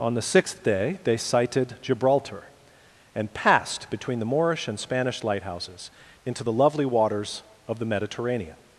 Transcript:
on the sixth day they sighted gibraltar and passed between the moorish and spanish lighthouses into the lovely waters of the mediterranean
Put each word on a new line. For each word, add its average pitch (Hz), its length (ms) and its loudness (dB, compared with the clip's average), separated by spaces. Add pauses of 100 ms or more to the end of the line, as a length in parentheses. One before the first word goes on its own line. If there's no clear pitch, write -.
on 117 140 0
the 117 60 0
sixth - 420 2
day 113 400 2
they 117 120 4
sighted 123 640 0
gibraltar 131 720 0 (640)
and 107 220 -6
passed - 560 2
between 120 260 -6
the 110 80 -2
moorish 156 420 0
and 107 120 -6
spanish 127 440 -4
lighthouses 95 680 -6 (340)
into 120 180 -6
the 113 120 0
lovely 139 320 4
waters 107 560 0 (260)
of 113 120 -4
the 117 60 -2
mediterranean 107 720 -4 (240)